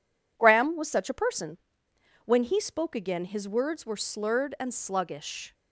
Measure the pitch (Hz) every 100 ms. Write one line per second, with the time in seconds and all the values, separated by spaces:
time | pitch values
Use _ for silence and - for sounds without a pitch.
0 | _ _ _ _ 226 220 285 330 311 220
1 | 190 254 480 - 160 165 _ _ _ _
2 | _ _ - 247 240 392 - - 320 240
3 | 180 175 180 208 202 220 285 320 226 208
4 | - 214 208 240 277 - 254 - - 190
5 | 175 147 - - - _ _